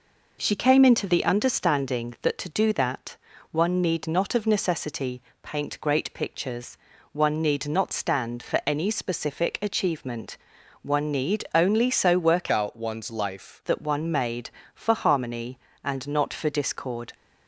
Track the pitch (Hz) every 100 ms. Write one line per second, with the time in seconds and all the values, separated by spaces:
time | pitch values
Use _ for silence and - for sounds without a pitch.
0 | _ _ _ _ - 208 254 269 262 233
1 | 185 202 - 196 262 - 175 143 135 123
2 | 120 120 147 - 160 175 220 214 127 135
3 | - - _ - - 156 170 180 175 165
4 | 165 170 196 240 214 208 - 170 156 -
5 | 131 127 _ _ - 147 147 - 151 151
6 | - - 156 - 131 120 127 - _ -
7 | _ 147 151 156 160 143 147 165 180 -
8 | - 143 117 120 - - - 147 190 -
9 | - 180 151 - - - 208 - 185 160
10 | 131 117 - - _ - - - - 147
11 | 151 143 139 214 - 165 180 220 247 -
12 | 185 180 165 175 - 110 104 - 113 110
13 | - 110 101 98 - - - 151 147 147
14 | 165 156 120 120 120 - - _ - 220
15 | 190 139 120 120 117 127 _ _ 139 135
16 | 143 147 139 - 156 147 139 - 131 120
17 | 120 - _ _